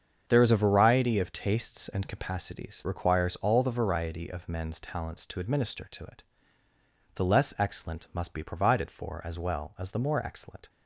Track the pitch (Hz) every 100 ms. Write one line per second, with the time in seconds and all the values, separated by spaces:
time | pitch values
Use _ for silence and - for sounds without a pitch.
0 | _ _ _ 120 120 110 104 101 110 127
1 | 123 107 90 - 101 110 - - - 101
2 | 95 - - 92 - - - - 87 95
3 | 90 90 90 - 104 117 127 120 107 85
4 | 82 82 85 87 - 82 80 78 - 87
5 | 82 80 - - 92 143 120 - - -
6 | 80 - _ _ _ _ _ _ _ _
7 | _ - 92 107 143 - 101 - - 82
8 | - 90 85 80 78 87 101 127 - -
9 | - 82 85 85 87 78 76 - 92 113
10 | 135 151 - - - - - _